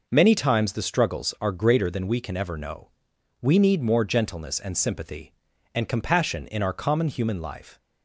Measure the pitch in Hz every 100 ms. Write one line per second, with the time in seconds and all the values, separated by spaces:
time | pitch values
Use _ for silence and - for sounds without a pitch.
0 | _ 131 196 220 139 110 107 - - -
1 | 107 76 - - 107 90 113 120 92 92
2 | 92 120 - 92 92 80 76 78 - _
3 | _ _ _ _ 120 185 196 190 117 117
4 | 104 120 110 85 76 - 98 92 127 90
5 | 80 78 76 _ _ _ _ 117 113 120
6 | - 175 - 78 64 107 95 - - 156
7 | 165 - 113 95 78 - - - _ _